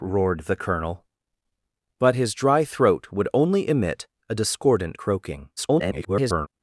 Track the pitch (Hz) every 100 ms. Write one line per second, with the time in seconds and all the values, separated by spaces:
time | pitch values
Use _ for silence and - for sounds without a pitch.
0 | 92 98 95 85 76 95 - 85 82 90
1 | _ _ _ _ _ _ _ _ _ _
2 | 127 123 120 - 135 147 151 - 120 87
3 | - 95 98 127 160 196 - 147 90 -
4 | - _ _ 110 107 - 139 107 85 -
5 | - 95 - 71 69 - - 156 92 69
6 | - 98 131 85 76 _